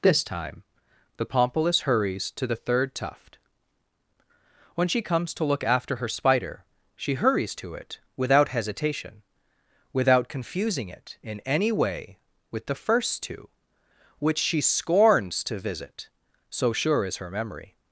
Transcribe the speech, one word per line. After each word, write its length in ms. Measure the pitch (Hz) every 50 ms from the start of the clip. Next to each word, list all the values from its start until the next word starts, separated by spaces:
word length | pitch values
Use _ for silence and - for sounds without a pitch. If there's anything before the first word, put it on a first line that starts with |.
This 220 | - 208 156 - -
time, 400 | - 92 85 82 73 - - - _ _ _ _ _ _ _ _ _ _
the 100 | - 127
Pompilus 540 | - - 127 123 127 - 165 156 170 170 -
hurries 500 | - 139 123 110 104 98 92 95 - -
to 160 | _ - 131
the 100 | 117 117
third 400 | - _ - 123 127 135 139 _
tuft 420 | - 147 - - - _ - - _ _ _ _ _ _ _ _ _ _ _ _ _ _ _ _ _ _ _ _ _ _ _ _ _ _ _ _
when 120 | - 175
she 140 | 175 - 240
comes 320 | 214 - 175 165 175 165 -
to 100 | - 165
look 200 | 143 143 139 -
after 320 | 107 123 127 - - 135
her 120 | 117 127
Spider; 560 | 110 - - - 131 131 127 95 78 80 - _ _ _ _ _ _ _
she 200 | - - - 135
hurries 400 | 123 175 262 277 185 113 101 -
to 180 | - - 87 80
it 260 | - - _ - - _ _ _
without 340 | - 127 123 135 143 147 -
hesitation, 760 | 123 123 101 107 98 - 147 151 147 - - - 98 104 _ _ _ _ _ _ _ _ _ _ _ _ _ _
without 380 | - 131 123 131 127 127 120 -
confusing 580 | - 139 120 - - 175 214 226 185 143 107
it 300 | 90 82 - _ - - _ -
in 160 | 113 107 104 _
any 240 | 131 139 165 202 226
way 480 | 226 175 123 101 87 76 - - 101 _ _ _ _ _ _ _
with 160 | - 113 -
the 80 | - 139
first 480 | - - - 220 247 226 - - - -
two, 260 | - - - - _ _ _ _ _ _ _ _ _ _ _ _ _ _ _
which 180 | 147 156 151
she 240 | - - - - 156
scorns 800 | 139 - - - - - 165 196 214 226 196 131 101 90 - -
to 160 | - - 117
visit, 520 | 98 92 107 90 78 73 71 _ - - _ _ _ _ _ _ _ _
so 240 | _ - - 131 120
sure 320 | 113 - - 156 156 123 101
is 120 | 95 -
her 160 | - 92 87
memory. 420 | 92 104 113 110 82 76 82 101 _ _ _ _